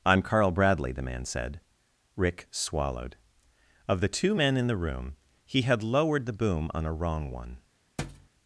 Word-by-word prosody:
"I'm 95 0 +8
Carl 105 -1 +4
Bradley," 90 -8 +3
the 65 +2 -8
man 65 -1 -7
said. 60 +8 -5 0.6
Rick 90 -1 -1
swallowed. 65 -4 -3 0.7
Of 95 -2 +1
the 100 - +4
two 185 - +1
men 140 -9 +4
in 125 -1 +2
the 120 -3 +1
room, 70 -5 -5 0.3
he 130 -1 +2
had 120 -3 +3
lowered 145 +3 +2
the 125 - -4
boom 95 -8 -1
on 80 -1 -3
a 80 - -2
wrong 80 -4 -3
one! - - -12
85 Hz, 170 wpm, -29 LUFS, 70-110 Hz, 0.7 s, I'm